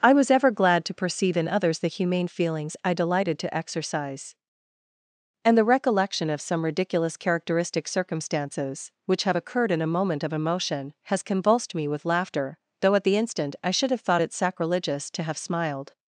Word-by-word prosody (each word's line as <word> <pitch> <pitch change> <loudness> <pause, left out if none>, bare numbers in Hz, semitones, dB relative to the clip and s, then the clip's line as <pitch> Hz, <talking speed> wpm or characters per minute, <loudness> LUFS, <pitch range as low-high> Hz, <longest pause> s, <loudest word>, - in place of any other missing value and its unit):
I 240 +3 +10
was 275 -2 +5
ever 265 +1 +7
glad 185 -7 +4
to 195 - -5
perceive 180 0 -1
in 165 -1 +1
others 175 -4 +1
the 170 - -1
humane 180 +1 -1
feelings 160 -3 -3
I 180 -2 +1
delighted 175 -1 +1
to 155 - -4
exercise; 155 -3 -5 1.1
and 230 0 +7
the 225 +1 +5
recollection 205 - +2
of 150 - -3
some 165 -2 -2
ridiculous 165 0 -1
characteristic 170 -2 -1
circumstances, 155 -6 -4
which 185 0 +1
have 180 -2 +2
occurred 235 +5 0
in 165 -1 +1
a 160 +1 -1
moment 175 -5 0
of 155 - -3
emotion, 155 -3 -2 0.2
has 195 -1 +1
convulsed 210 +4 +2
me 155 -3 -3
with 150 +2 -4
laughter, 165 -4 -1 0.2
though 195 +1 +5
at 200 - +2
the 195 +1 +4
instant 165 - -2
I 180 - 0
should 265 +8 +2
have 255 -3 0
thought 175 -4 +2
it 165 - -1
sacrilegious 175 -5 -1
to 175 - -5
have 155 -2 -5
smiled. 155 -6 -4
175 Hz, 180 wpm, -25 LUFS, 160-190 Hz, 1.1 s, I